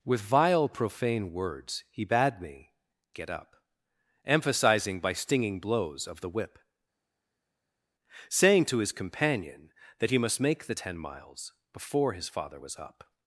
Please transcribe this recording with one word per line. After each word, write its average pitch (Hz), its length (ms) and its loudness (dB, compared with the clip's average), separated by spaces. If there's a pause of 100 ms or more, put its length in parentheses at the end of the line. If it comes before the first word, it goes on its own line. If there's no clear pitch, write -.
With 123 180 0
vile, 147 460 4
profane 113 640 -2
words 82 600 -6
he 110 140 -6
bade 117 360 2
me 69 320 -16 (400)
"Get 85 160 -10
up," 78 280 -10 (680)
emphasizing 113 760 2
by 92 140 0
stinging 107 460 -2
blows 95 480 -4
of 85 140 -14
the 92 80 -6
whip, 95 280 -6 (1700)
saying 185 380 6
to 127 120 0
his 104 140 0
companion 95 800 -4 (260)
that 113 140 0
he 127 80 4
must 117 240 2
make 156 240 0
the 113 100 -4
ten 92 240 -6
miles 69 560 -12 (200)
before 143 400 -2
his 90 140 -10
father 73 320 -8
was - 200 -14
up. - 360 -18 (140)